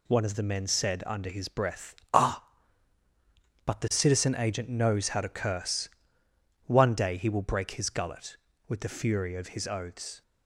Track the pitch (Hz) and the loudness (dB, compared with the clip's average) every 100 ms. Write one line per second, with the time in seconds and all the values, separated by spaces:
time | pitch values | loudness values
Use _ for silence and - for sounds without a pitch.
0 | _ 120 107 101 104 98 95 - 104 90 | _ 2 2 -2 -2 -2 -2 0 0 -2
1 | - 107 92 98 92 - 95 - - - | -6 -6 -6 -8 -8 -4 -4 -4 -16 -20
2 | _ - 131 - - _ _ _ _ _ | _ 4 4 0 -14 _ _ _ _ _
3 | _ _ _ _ _ _ - 113 117 - | _ _ _ _ _ _ -4 -2 -2 2
4 | 147 135 135 127 113 104 117 117 117 104 | 4 4 2 0 -2 -2 -4 2 4 4
5 | 95 104 98 - 107 90 - - - _ | 0 -2 -4 -4 -4 -4 -4 -6 -6 _
6 | _ _ _ _ _ _ - 127 127 110 | _ _ _ _ _ _ 4 6 6 4
7 | 95 90 113 104 95 101 95 - 101 - | 0 0 0 0 -2 -4 -4 -6 -6 -4
8 | 87 - - - _ _ - 120 107 - | -6 -8 -16 -18 _ _ -8 -6 -6 -4
9 | 117 104 92 90 90 - 95 101 87 - | -2 0 -2 -6 -8 -8 -6 -6 -8 -12
10 | - - _ _ | -14 -16 _ _